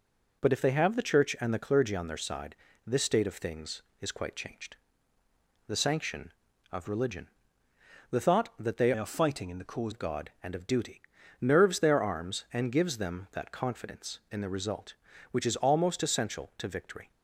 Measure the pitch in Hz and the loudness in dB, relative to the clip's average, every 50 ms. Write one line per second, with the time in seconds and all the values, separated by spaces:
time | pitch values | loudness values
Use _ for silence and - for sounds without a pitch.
0 | _ _ _ _ _ _ _ _ - 135 - - - 135 127 151 160 190 226 247 | _ _ _ _ _ _ _ _ 2 2 2 4 2 2 4 4 2 2 2 0
1 | - - - 143 139 - - - 123 117 113 107 - - 143 139 135 104 101 90 | -2 4 4 4 4 4 0 -4 -2 -2 -2 -2 0 4 4 4 4 4 0 -4
2 | 85 80 78 - - - 76 69 73 71 - _ _ _ _ _ _ 113 117 139 | -4 -6 -6 -8 -6 -6 -6 -8 -8 -12 -14 _ _ _ _ _ _ -2 0 0
3 | - - - 113 104 98 - - - 87 80 80 78 - - - _ _ _ _ | 2 4 2 2 2 2 -2 -4 -8 -8 -8 -8 -10 -12 -12 -12 _ _ _ _
4 | - - - - 80 - - - - - - _ - - - _ _ _ _ _ | -10 -10 -6 -6 -8 -6 -6 -8 -12 -12 -12 _ -18 -18 -18 _ _ _ _ _
5 | _ _ _ _ _ _ _ _ _ _ _ _ _ - 107 - - - 151 160 | _ _ _ _ _ _ _ _ _ _ _ _ _ -4 -2 0 2 2 2 0
6 | - - - 73 69 82 _ _ _ _ _ _ _ _ - 92 - 104 104 110 | -2 -6 -8 -8 -12 -14 _ _ _ _ _ _ _ _ -8 -8 -4 -4 -2 -2
7 | 127 123 95 80 - _ _ _ _ _ _ _ _ _ _ _ _ - - - | -2 -2 -4 -8 -12 _ _ _ _ _ _ _ _ _ _ _ _ -20 -20 -20
8 | - _ - 120 - 180 175 214 - - _ - 107 117 104 - 123 120 127 110 | -8 _ -2 2 4 4 4 4 2 -2 _ -4 -4 -4 2 4 4 4 4 2
9 | 104 - - - 165 151 139 - 98 90 87 92 92 - - - 117 110 110 - | -2 -4 0 2 2 2 2 -4 -8 -8 -8 -8 -10 -8 -6 -4 -4 -4 -4 -4
10 | - 85 76 73 76 - _ _ - 92 90 90 90 - 127 123 113 - - - | -4 -4 -4 -4 -6 -10 _ _ -10 -8 -8 -8 -2 0 0 0 0 -2 -12 -20
11 | - _ _ - - - - _ 123 123 139 170 202 190 180 - - 156 147 135 | -20 _ _ -20 -20 -20 -8 _ 2 6 8 8 8 6 4 4 6 6 6 6
12 | 107 104 87 78 85 92 95 - - _ - 120 123 123 117 151 180 180 135 110 | 4 0 -2 -2 -4 -6 -8 -8 -8 _ -4 -2 -2 2 2 2 2 2 -2 -4
13 | 101 87 87 90 92 - - - - - - - 127 123 117 - - - 82 - | -4 -4 -4 -6 -10 -8 -8 -8 -8 -8 -8 -4 -4 -4 -4 -6 -10 -12 -12 -12
14 | - - - - _ _ - 104 101 92 92 95 92 107 98 - - - - _ | -12 -12 -12 -12 _ _ -6 -6 -4 -4 -4 -4 -2 -4 -4 -6 -8 -18 -20 _
15 | _ - - - - _ - 123 - 120 107 - - 131 151 160 170 180 175 - | _ -20 -20 -20 -18 _ -4 0 0 0 0 2 4 4 4 4 2 0 0 -2
16 | 165 151 - - 113 101 - - 67 - _ - - 101 90 90 - - - 82 | -2 0 0 0 -2 -2 -4 -8 -10 -12 _ -8 -8 -6 -6 -8 -8 -10 -14 -14
17 | - _ _ _ | -14 _ _ _